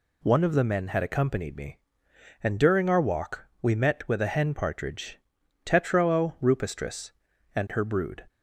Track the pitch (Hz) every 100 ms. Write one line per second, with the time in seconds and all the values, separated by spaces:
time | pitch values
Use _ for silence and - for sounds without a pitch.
0 | _ _ - 127 170 147 120 101 92 104
1 | 90 - 139 101 80 71 71 - _ _
2 | _ _ - _ 110 101 147 190 185 180
3 | 131 80 - - - _ 120 110 135 -
4 | - 107 104 151 151 143 85 - 71 76
5 | - - _ _ _ _ - 170 - 180
6 | 170 165 165 - 127 131 120 - - -
7 | - _ _ _ _ - 101 - 107 101
8 | 76 - - _